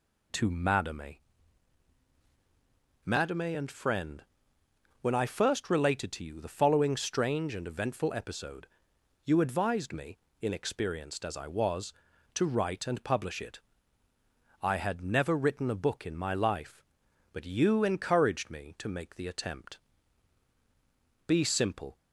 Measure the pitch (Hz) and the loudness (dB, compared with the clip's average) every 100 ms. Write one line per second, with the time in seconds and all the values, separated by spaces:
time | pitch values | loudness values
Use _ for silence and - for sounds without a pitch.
0 | _ _ _ - 107 85 92 98 80 78 | _ _ _ 0 0 2 4 4 2 -8
1 | 71 - _ _ _ _ _ _ _ _ | -12 -16 _ _ _ _ _ _ _ _
2 | _ _ _ _ _ _ _ _ _ _ | _ _ _ _ _ _ _ _ _ _
3 | - 120 165 175 170 160 139 - 135 104 | 0 0 2 -2 -4 -4 -6 -4 -2 0
4 | 80 71 - _ _ _ _ _ _ _ | -2 -10 -18 _ _ _ _ _ _ _
5 | 123 123 127 - 233 277 - 170 143 139 | 0 2 0 2 2 2 2 4 4 2
6 | 98 - 85 78 80 - 147 151 143 135 | -4 -8 -10 -10 -12 2 4 6 4 0
7 | - - 120 151 160 104 85 80 113 - | -2 0 0 0 -2 -4 -6 -4 -4 -2
8 | 156 120 85 85 73 67 - _ _ _ | -2 -2 -6 -8 -10 -12 -18 _ _ _
9 | _ _ - 160 147 143 208 233 151 80 | _ _ 4 4 4 2 0 0 -4 -8
10 | 71 - _ _ 110 101 - - 101 82 | -10 -16 _ _ -4 -2 -6 -4 -2 -2
11 | 73 - 85 76 73 92 107 87 98 - | -8 -8 -8 -8 -6 0 0 0 -8 -14
12 | _ _ _ - 175 117 90 92 - 123 | _ _ _ -2 0 2 0 -2 -4 -6
13 | - 127 92 - - - _ _ _ _ | 0 0 0 -8 -12 -14 _ _ _ _
14 | _ _ _ _ _ _ 98 92 98 87 | _ _ _ _ _ _ 0 0 0 -4
15 | 90 120 143 160 139 143 131 101 143 - | 0 2 2 2 2 0 -2 0 0 -2
16 | 85 80 92 95 110 92 73 - _ _ | -8 -4 -2 2 2 0 -6 -20 _ _
17 | _ _ _ - 85 98 180 220 208 185 | _ _ _ -10 -6 2 4 4 2 0
18 | - 175 135 82 - 78 71 - - 87 | 4 4 4 2 -8 -10 -12 -10 -6 -6
19 | 80 - 90 - 92 69 - - _ _ | -8 -8 -8 -6 -8 -8 -14 -20 _ _
20 | _ _ _ _ _ _ _ _ _ _ | _ _ _ _ _ _ _ _ _ _
21 | _ _ - 170 147 - 110 - 69 - | _ _ 2 4 4 2 0 0 -12 -14
22 | _ | _